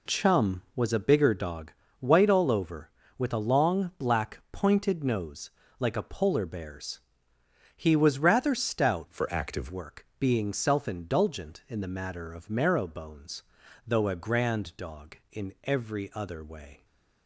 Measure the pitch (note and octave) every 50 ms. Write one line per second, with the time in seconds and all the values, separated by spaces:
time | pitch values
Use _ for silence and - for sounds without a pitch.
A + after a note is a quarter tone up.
0 | _ - - - - G3 F#3 D3+ A2 G2 F#2 F2+ - _ _ B2+ A#2+ G#2+ A2+ G#2+
1 | - - D3 D3 D3 B2+ G#2 F#2 G2+ F2 E2+ D#2+ D#2 D2+ _ _ _ _ _ _
2 | - B2 D3+ F3+ G#3 G3+ G3 F#3 F3+ C#3 A#2 G2+ F2+ D#2+ F2 D2+ - _ _ _
3 | _ _ _ - B2+ B2 - A2 G#2+ A2 B2+ C#3 D#3 E3+ F#3 G3 G3 F3 - _
4 | C3+ A#2+ A#2 A2 A2 - - - _ _ - - - G3 G3+ G3 G3+ G3+ F#3 D#3+
5 | D3 B2+ A#2 G2 E2+ D#2 D2 - - - _ _ _ _ _ _ B2+ A#2 - A2
6 | F#2 _ - - G3 G3+ E3+ A#2+ F#2+ D#2+ - F2 E2 D2+ C#2+ - - - - -
7 | _ _ _ _ _ _ _ _ _ _ _ _ _ _ _ _ - E3+ D#3+ D3+
8 | D3+ D3+ C3 C3+ D3 E3+ G3 B3 - D4+ C4 - - - - - D3 B2 G2 E2
9 | D#2+ _ - - - - - E2 D2+ - - D2 B1+ D2 F2+ F#2 E2+ C#2+ _ -
10 | - _ _ _ C#3 C3 B2 A2+ G#2 G2+ G2 - - D3+ C#3 D3 - - F#2+ F2
11 | E2+ E2+ C3 D#3 G3+ G3 C#3+ - E2 D2+ E2 - _ - A#2+ G#2+ G2 F#2 F#2 F#2+
12 | F#2 F#2 F2 F2 E2 E2 E2+ E2 - - A2 A#2 C#3 F3+ F3+ C3+ G2 E2 D2+ E2
13 | D#2 D#2 D2+ D2 D2 D#2+ - - _ _ _ _ - - - - _ A2+ A#2 A2+
14 | G#2 G2+ F#2 F2 - A2 A#2 A#2+ A#2+ A#2+ A2+ G#2+ G2 F2 _ - F#2 E2 D#2 D2+
15 | D2 D2+ - _ _ _ _ A2 G2+ F#2+ - _ _ - C#3 C3+ A#2 G#2+ G#2+ G#2
16 | G2 F#2+ - G#2+ G#2 F2 F2 D#2+ D#2 D2+ D#2 D2+ C#2+ C#2+ C#2+ _ _ _ _ _
17 | _ _ _ _ _